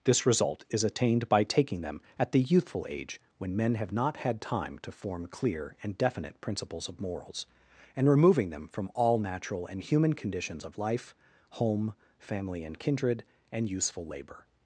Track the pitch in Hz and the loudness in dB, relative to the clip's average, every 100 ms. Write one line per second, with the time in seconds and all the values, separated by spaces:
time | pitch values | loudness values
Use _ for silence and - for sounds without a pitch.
0 | - 120 131 113 73 76 - 110 107 - | 4 4 4 4 2 -2 -4 -2 -2 2
1 | 123 117 113 107 104 - 139 87 78 73 | 2 2 4 4 6 2 2 -2 -6 -8
2 | - - 123 135 131 180 - 92 - 73 | -14 -4 2 2 6 4 4 -8 -6 -8
3 | 69 - _ _ 95 95 113 113 101 101 | -10 -14 _ _ -4 0 2 0 -2 0
4 | 139 - 131 110 - 113 71 69 - - | -2 0 -2 -2 -2 -4 -4 -10 -14 -8
5 | 104 87 85 - 127 80 73 - 104 98 | -6 -6 -8 -2 -2 -2 -8 -8 -8 -2
6 | 127 104 73 - - 101 95 82 - 90 | -2 -2 -10 -8 -8 -6 -6 -8 -10 -8
7 | 98 82 - - - _ _ - - - | -6 -6 -8 -12 -12 _ _ -20 -12 2
8 | 139 143 175 156 92 73 78 - 95 - | 6 8 8 6 0 -6 -8 -8 -6 0
9 | 117 117 101 92 - 95 87 95 - 151 | 2 2 0 -6 -6 -6 -6 -8 0 2
10 | 160 151 107 90 - 80 80 92 107 120 | 4 0 -4 -4 -6 -8 -10 -6 -2 -2
11 | - _ _ _ _ - 117 104 110 - | -6 _ _ _ _ -2 0 2 -2 -6
12 | _ _ - 104 95 87 80 80 - 139 | _ _ -8 -6 -4 -6 -8 -4 -2 0
13 | 123 117 - _ _ 113 110 95 - - | 0 -2 -6 _ _ -4 -4 -2 -4 -6
14 | 80 71 67 - _ _ | -10 -12 -14 -20 _ _